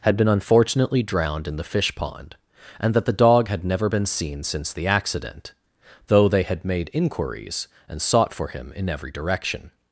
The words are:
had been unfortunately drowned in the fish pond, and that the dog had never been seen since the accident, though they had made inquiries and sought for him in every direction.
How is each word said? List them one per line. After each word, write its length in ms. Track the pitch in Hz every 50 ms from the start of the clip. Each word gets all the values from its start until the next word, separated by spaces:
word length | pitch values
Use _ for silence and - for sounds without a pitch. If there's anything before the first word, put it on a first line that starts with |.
had 160 | - 110 104
been 100 | 104 110
unfortunately 760 | 110 104 98 - - 117 117 113 - - 135 127 - 139 127 113
drowned 440 | - 101 87 80 76 76 80 80
in 80 | 82 76
the 80 | 76 -
fish 320 | - - 104 95 - -
pond, 400 | - 85 - - - - - - _ _ _ _ _ - - - -
and 140 | - 113 107
that 120 | 113 -
the 80 | - 110
dog 340 | - 120 113 120 120 117
had 180 | 101 107 85 87
never 240 | 90 92 90 107
been 200 | 104 110 104 101
seen 380 | - - - 87 76 71 71 71
since 280 | - - 76 73 -
the 160 | - - 82
accident, 680 | 95 101 101 - - - 90 - 57 - - _ - _ _ _ _ _ _ _ - - _ _
though 200 | - 107 104 104
they 160 | 98 101 98 90
had 200 | - 95 85 -
made 260 | 92 92 87 85 - -
inquiries 760 | 151 175 156 - - 78 65 55 52 53 50 - - - _ _ _ _
and 140 | - - 76
sought 320 | - - - 117 110 - -
for 140 | - 78
him 240 | - - 71 64 67 -
in 160 | 90 95 90
every 220 | 78 73 76 73
direction. 600 | 73 - 76 87 92 90 - - - - - - _ _ _ _